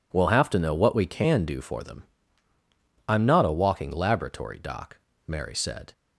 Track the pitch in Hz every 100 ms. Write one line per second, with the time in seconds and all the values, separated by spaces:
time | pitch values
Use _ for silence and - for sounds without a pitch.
0 | _ 92 87 117 151 98 80 78 113 113
1 | 90 - 151 139 78 65 - 60 - -
2 | - _ _ _ _ _ _ _ _ _
3 | - 107 117 175 98 78 98 95 69 76
4 | 92 110 67 - 55 50 - - - -
5 | _ _ - 80 60 - - 57 - _
6 | _